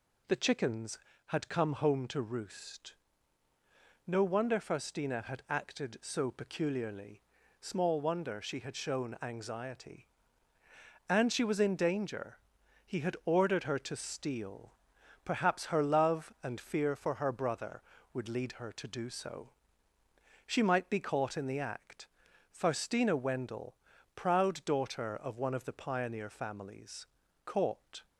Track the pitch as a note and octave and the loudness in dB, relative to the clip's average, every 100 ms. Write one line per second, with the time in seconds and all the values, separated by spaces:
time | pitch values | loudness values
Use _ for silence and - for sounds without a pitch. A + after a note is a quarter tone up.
0 | _ _ - F#3+ - A#3+ D3+ A2+ A2 - | _ _ -2 2 4 4 2 0 -6 -10
1 | _ _ - D#3 - E3+ D#3 C#3 D3+ C3+ | _ _ -2 -2 0 2 2 4 4 4
2 | B2+ D3+ A2 A#2+ G#2 - - - - - | 0 -4 -2 -4 -6 -12 -14 -16 -18 -20
3 | _ _ _ _ _ _ _ _ - _ | _ _ _ _ _ _ _ _ -20 _
4 | - F3+ G3 G3 A#3 A3 - D#3 - - | 0 2 4 4 2 0 0 -2 -2 -4
5 | C#3+ A#2+ A2 C3 - D3 - - C3+ A2+ | -2 -2 -4 -10 -2 -4 -4 -8 -8 -8
6 | - - C3 - A#2+ - D3+ C3+ A2 G2+ | -6 -2 -2 -4 -12 -2 0 0 -4 -6
7 | G#2 G#2+ _ _ _ _ - F#3 F3 D#3+ | -12 -18 _ _ _ _ -6 0 2 2
8 | D3 E3+ D3 G#2 - C#3 A#2 - - C3+ | 0 0 -4 -6 -6 -8 -8 -8 -2 -2
9 | A#2+ A2+ B2+ A#2 G#2+ A2+ B2+ B2 - - | -2 -6 -8 -8 -8 -8 -8 -12 -16 -18
10 | _ _ _ _ _ _ _ - - - | _ _ _ _ _ _ _ -20 -20 -20
11 | - F#3+ A#3 - A3+ G3+ G3+ F3+ E3+ G3 | 2 4 4 4 2 4 4 4 2 2
12 | G#3 - - - _ _ _ _ _ F3+ | -4 -6 -10 -14 _ _ _ _ _ -2
13 | D#3+ - - F3 F#3+ F#3 - C#3 - D3 | -2 -2 4 6 6 4 2 -2 -2 -8
14 | - - D3+ B2 G2 G2+ - _ _ _ | -8 -6 -4 -4 -6 -10 -18 _ _ _
15 | - - - - F3 - - D#3 D3 D3+ | -20 -14 -4 2 2 0 0 2 4 6
16 | D#3+ D#3+ D3+ - C3+ A#2+ - D3+ D3 C#3 | 6 2 -4 -10 -8 -8 -4 0 0 0
17 | D#3+ C3 C#3+ A#2 B2+ A2+ A2 - _ - | -4 0 -2 0 -2 -2 -6 -10 _ -20
18 | _ C3 A2 A#2+ B2 - A#2 - A2+ B2 | _ -6 -2 -2 -4 -6 -10 -10 -8 -6
19 | A#2 - - F2 F2+ _ _ _ _ _ | -6 -6 -8 -10 -12 _ _ _ _ _
20 | _ _ _ - - - G#3 F3+ F#3 G3 | _ _ _ -20 -2 4 6 4 4 -2
21 | - C#3+ C3+ E3 C3+ C3+ C3 - _ - | 2 0 2 -2 -4 -2 -4 -8 _ -20
22 | - _ _ _ _ - F3 - - A#3 | -20 _ _ _ _ 2 2 2 0 4
23 | A#3 D3+ C3 C3 B2 A2 - _ _ - | 4 4 2 -2 -2 -8 -10 _ _ -20
24 | _ - F#3 F3+ F#3+ D#3+ - C#3 C3 - | _ -2 4 6 4 2 2 2 2 -2
25 | A2+ G#2+ C#3 A2+ C3 C3 - - - B2+ | -4 -4 -6 -2 -2 0 -4 -8 -4 -2
26 | A#2+ A2+ G#2 - A2+ G#2 G2 G#2+ A2 - | -2 -4 -8 -8 -8 -8 -12 -14 -14 -16
27 | - _ _ _ - G3+ D3+ - _ - | -16 _ _ _ -4 0 0 -2 _ -20
28 | _ | _